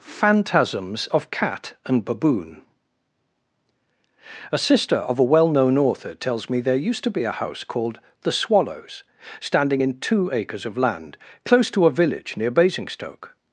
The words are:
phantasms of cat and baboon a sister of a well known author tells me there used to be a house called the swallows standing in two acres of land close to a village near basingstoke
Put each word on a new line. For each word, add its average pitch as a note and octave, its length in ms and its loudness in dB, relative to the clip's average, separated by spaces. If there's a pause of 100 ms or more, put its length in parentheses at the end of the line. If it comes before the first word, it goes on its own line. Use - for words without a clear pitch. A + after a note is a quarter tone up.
phantasms D3 1040 0
of - 220 0
cat - 460 -6 (100)
and B2 180 2
baboon G#2 600 -2 (1900)
a D3 60 0
sister - 380 2
of B2 240 -2
a B2+ 100 4
well D#3+ 180 6
known C3+ 300 4
author B2 380 0
tells A#2 340 -6
me B2+ 100 0
there C3 300 0
used A#3+ 140 -6
to A#3+ 80 -2
be E3+ 120 -4
a G#2+ 80 -2
house - 320 -8
called A#2 360 -6 (240)
the C#3+ 80 -2
swallows C#3 720 0 (360)
standing C#3+ 440 2
in C3 180 0
two G3 320 0
acres G#2+ 340 -4
of G#2+ 120 -6
land F2 400 -2 (280)
close B3 260 4
to F#3 140 2
a D#3 60 6
village D3+ 460 -2
near A2 120 0
basingstoke - 840 -2 (180)